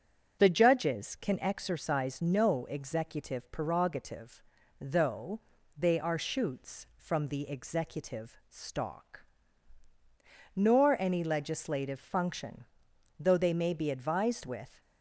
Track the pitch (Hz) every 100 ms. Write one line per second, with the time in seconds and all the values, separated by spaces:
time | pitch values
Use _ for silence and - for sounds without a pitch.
0 | _ _ _ _ 196 170 226 262 151 110
1 | - - - 190 185 - - 170 - 143
2 | 131 - 165 190 226 139 123 139 135 165
3 | 160 151 - 127 - - 151 170 180 147
4 | - 95 113 - - _ _ _ 139 165
5 | 147 101 127 220 _ _ _ - 170 165
6 | 170 170 - - 196 127 - - - -
7 | - 160 147 143 143 139 - 165 160 156
8 | - 113 113 - _ - - - 107 62
9 | _ - - _ _ _ - - - _
10 | _ _ - - - - 208 247 285 277
11 | 190 180 165 151 143 160 - 139 139 135
12 | - 185 180 - 110 - - _ _ _
13 | _ - 156 180 175 170 170 160 151 131
14 | 131 175 220 240 127 117 117 - _ _